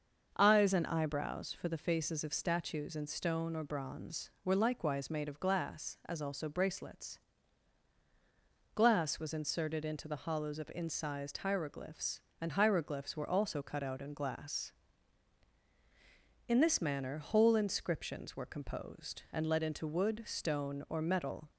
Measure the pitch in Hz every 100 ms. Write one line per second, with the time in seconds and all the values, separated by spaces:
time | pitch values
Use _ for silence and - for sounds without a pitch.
0 | _ _ _ - 208 214 202 185 - 160
1 | 156 143 - - 170 - 170 160 - 165
2 | 156 156 147 - - 170 - 156 151 156
3 | 147 - 175 165 165 160 147 143 135 135
4 | - - - _ - 190 226 247 160 139
5 | 135 156 147 139 185 190 143 151 - -
6 | - 160 147 143 156 165 190 - - -
7 | - - _ _ _ _ _ _ _ _
8 | _ _ _ _ _ _ _ - 233 208
9 | 156 - 156 156 151 - 156 160 156 151
10 | 156 147 - 156 151 151 151 - 165 -
11 | 151 143 143 - 190 196 151 - - -
12 | - - _ _ 165 147 214 190 147 139
13 | - - - 190 214 147 - 147 139 131
14 | 139 147 139 120 147 - - _ _ _
15 | _ _ _ _ _ _ _ _ _ _
16 | - - _ _ - 233 320 - 156 139
17 | 131 151 - 214 226 220 202 - - 156
18 | - - - - 127 147 139 - - -
19 | - - - - 160 160 156 151 156 160
20 | 208 220 220 - - 147 143 143 - 160
21 | 160 185 139 101 151